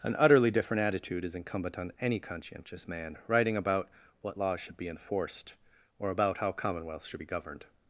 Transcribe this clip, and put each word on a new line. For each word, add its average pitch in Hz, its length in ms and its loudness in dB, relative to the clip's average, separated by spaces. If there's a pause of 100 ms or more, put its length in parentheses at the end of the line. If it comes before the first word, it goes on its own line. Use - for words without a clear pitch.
An 113 140 0
utterly 139 320 10
different 107 320 2
attitude 92 420 -2
is 87 120 -6
incumbent 90 420 -6
on 90 140 -6 (100)
any 120 180 0
conscientious - 680 -12
man 80 300 -8 (100)
writing 113 280 4
about 95 320 2 (340)
what 98 180 -6
laws 95 240 0
should - 160 -14
be 90 100 -6
enforced - 680 -4 (440)
or 101 100 -2
about 95 280 0
how 98 160 -2
commonwealths 82 540 -6
should - 120 -10
be 82 80 -10
governed. 78 400 -8 (260)